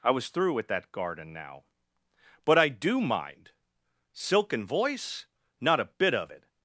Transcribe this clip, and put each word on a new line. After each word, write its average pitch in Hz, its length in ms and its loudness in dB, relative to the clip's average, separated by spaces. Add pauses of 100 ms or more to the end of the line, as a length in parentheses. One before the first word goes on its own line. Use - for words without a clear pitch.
I 123 80 4
was 131 180 -2
through 180 240 0
with 113 140 -4
that 92 240 -4
garden 82 400 -8
now. 71 340 -16 (800)
"But 156 140 6
I 156 120 6
do 160 320 -2
mind!" 85 500 -4 (600)
Silken 180 540 -2
voice? 220 640 -6 (340)
Not 151 180 2
a 104 120 -4
bit 185 260 2
of 90 180 -4
it! 73 140 -20 (200)